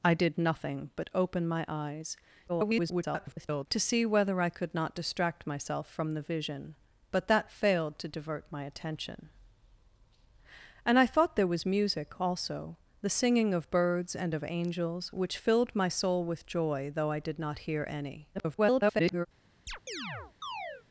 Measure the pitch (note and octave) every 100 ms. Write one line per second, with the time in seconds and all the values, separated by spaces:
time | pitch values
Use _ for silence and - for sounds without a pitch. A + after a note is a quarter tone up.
0 | F3 E3 E3+ D3+ E3 D#3 C#3+ C#3 C#3+ -
1 | E3 F#3 F#3 F3+ E3+ E3 - D#3 D3 D3+
2 | D#3+ - _ - - E3+ G#3 A3+ E3+ F3
3 | E3 D3+ - - - D3 C#3 A3 - A#3
4 | A3+ G#3 G3+ F#3 F3 - E3+ F3 D#3+ -
5 | E3 - F3 - - C#3+ - D3 D3 -
6 | D#3 D#3 D3 E3 D3+ C#3+ C#3+ D3+ _ _
7 | _ F#3 - G#3+ - - G#3 F3+ D3+ -
8 | D#3 D#3 D3+ D3+ - D3 C#3+ - D#3+ D#3
9 | - - D#3 - - _ _ - _ _
10 | _ _ _ - - - - - - B3
11 | B3+ D#4 E4+ - F#3+ E3+ F#3 G3 G#3 D#3+
12 | D3 - F3+ F3+ - D3 D#3+ E3 _ _
13 | G3+ - B3 A#3+ G#3+ F3 - F3+ F3 F3
14 | F3+ - F3 D#3 D#3 E3+ F3 F3 E3+ F3
15 | - F#3 F#3 - - A3+ B3 G#3 F#3 -
16 | F#3+ F3+ E3+ E3 - E3+ D#3+ C#3 C#3+ D3+
17 | D3+ D3+ D#3 D#3 D#3 C#3+ - D#3 - D3
18 | C#3+ D3 - - D#3+ D3 G#3+ B3+ G#3 -
19 | E3+ F3 F3 _ _ _ - - - G#4+
20 | B3 - A#4+ _ C6+ A5+ F5 B4 A#4